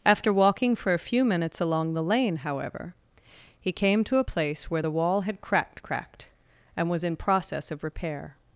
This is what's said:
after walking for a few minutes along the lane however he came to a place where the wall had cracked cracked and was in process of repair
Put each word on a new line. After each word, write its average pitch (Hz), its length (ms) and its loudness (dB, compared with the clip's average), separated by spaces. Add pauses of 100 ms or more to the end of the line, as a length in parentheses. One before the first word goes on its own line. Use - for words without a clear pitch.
after 208 300 4
walking 196 420 4
for 185 200 0
a 170 40 -2
few 247 240 0
minutes 170 380 0
along 160 320 0
the 160 80 0
lane 196 360 0
however 139 580 -6 (640)
he 185 120 -4
came 202 340 2
to 262 120 0
a 262 60 4
place 156 480 -4
where 160 120 0
the 156 120 -2
wall 170 300 0
had 190 200 -6
cracked - 400 -2
cracked - 480 -10 (480)
and 170 140 0
was 170 120 0
in 170 140 -2
process 170 540 -2
of 147 120 -8
repair 151 540 -8 (180)